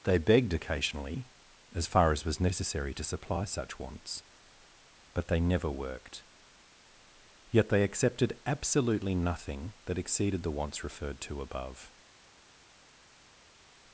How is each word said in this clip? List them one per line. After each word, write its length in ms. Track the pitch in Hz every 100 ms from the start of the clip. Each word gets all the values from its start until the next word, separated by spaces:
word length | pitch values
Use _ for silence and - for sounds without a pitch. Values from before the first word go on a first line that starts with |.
They 140 | - 92
begged 340 | 80 117 117
occasionally, 760 | 82 - 76 - 76 69 87 127 - - - -
as 100 | 90
far 260 | 80 95 82
as 140 | 76
was 140 | 82 78
necessary 520 | 90 - - 78 69
to 80 | -
supply 420 | 76 90 - 82
such 320 | - - 64 -
wants, 460 | 65 - - - - - - - - - - - -
but 140 | - -
they 120 | 85
never 300 | 87 90 80
worked. 540 | 67 67 64 - - - - - - - - - - - - - - -
Yet 180 | 113 -
they 140 | 101
accepted 560 | 101 - 123 - 117 - -
absolutely 680 | 143 - 147 120 107 98
nothing 600 | 90 87 85 - 69 82 -
that 140 | - 90
exceeded 420 | - - 101 92
the 100 | 87
wants 320 | 73 73 -
referred 380 | 73 - 73 67
to 200 | - 71
above. 520 | 67 67 65 65 - - - - - - - - - - - - - - - - - - - - -